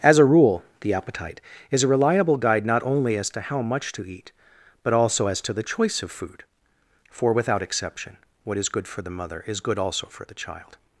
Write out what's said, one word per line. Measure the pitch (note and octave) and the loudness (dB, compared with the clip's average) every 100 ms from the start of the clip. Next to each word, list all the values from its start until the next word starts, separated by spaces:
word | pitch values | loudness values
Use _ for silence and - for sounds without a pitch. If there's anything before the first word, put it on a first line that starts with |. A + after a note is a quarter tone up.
As | D3 D3+ | 6 8
a | |
rule | C3+ E3 B2+ F2+ _ _ | 8 8 6 2 _ _
the | G#2 | -4
appetite | F#2 - - E2 - - - - | -2 -4 -12 -12 -14 -20 -20 -4
is | C3+ | 0
a | C3 | 2
reliable | C3+ C#3+ F#3+ E3 C#3 | 4 4 4 2 2
guide | A2+ A2 | 2 2
not | A2 A#2 | 2 0
only | B2+ C#3+ B2+ G#2+ | 2 0 0 -2
as | G2 | -4
to | A2+ | -8
how | - C#3+ | -6 -4
much | A2+ C3+ - | -2 -4 -6
to | - F#2+ | -12 -12
eat, | F2+ - _ _ _ _ _ | -14 -18 _ _ _ _ _
but | - | 0
also | A2+ A#2 - G2+ | 2 2 2 -2
as | F#2 | -2
to | - | -4
the | G#2 | -6
choice | - - A3 - | -6 -2 -2 -2
of | E2+ | -8
food, | - E2 - - _ _ _ _ _ _ | -12 -14 -14 -20 _ _ _ _ _ _
for | - A#2+ | -2 0
without | A2+ A#2 G#2 | 2 0 -2
exception | F#2+ - F2 - - F#2 _ _ | -2 -6 -6 -10 -16 -18 _ _
what | - G2+ | -6 -4
is | G2 | -2
good | A2 F#2 | -4 -6
for | - | -12
the | F2+ | -10
mother | F2+ F2 E2 | -8 -8 -10
is | - G2+ | -8 -6
good | - G2+ | -4 -2
also | F#2+ - - | -2 -4 -10
for | - | -16
the | - | -18
child. | - - E2 - - _ _ | -14 -12 -12 -16 -20 _ _